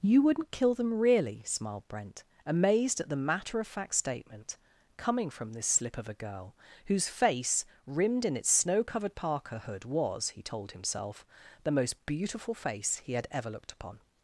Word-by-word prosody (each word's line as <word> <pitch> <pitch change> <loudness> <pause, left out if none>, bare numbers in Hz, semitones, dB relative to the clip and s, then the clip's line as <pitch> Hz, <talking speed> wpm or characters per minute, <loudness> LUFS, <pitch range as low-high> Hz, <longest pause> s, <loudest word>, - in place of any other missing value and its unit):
"You 245 +8 +8
wouldn't 310 +1 +3
kill 250 -1 +3
them 235 -2 -1
really?" 220 - +4
smiled 105 -2 -4
Brent, 105 -2 -12 0.2
amazed 200 - +3
at 165 - -5
the 140 -2 -2
matter 175 - -1
of 220 - -4
fact 195 -1 -8
statement 110 -5 -2 0.4
coming 235 -1 -1
from 115 -2 -10
this 115 -2 -3
slip 120 +1 +4
of 115 -2 -9
a 105 - -9
girl, 100 -3 -11 0.3
whose 195 -3 +2
face 125 - +2 0.2
rimmed 210 - +1
in - - 0
its - - +2
snow 190 +5 +6
covered 215 -4 -4
parka 145 - -4
hood 105 -2 -10
was, 130 -3 -1
he - - -16
told 105 -3 -9
himself, 100 +3 -5 0.4
the 155 - 0
most 130 -4 0
beautiful 205 +9 -4
face 105 - -2
he 130 - -10
had 120 -1 -2
ever 125 -5 -5
looked 110 - -12
upon. - - -14
150 Hz, 180 wpm, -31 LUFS, -, 0.4 s, You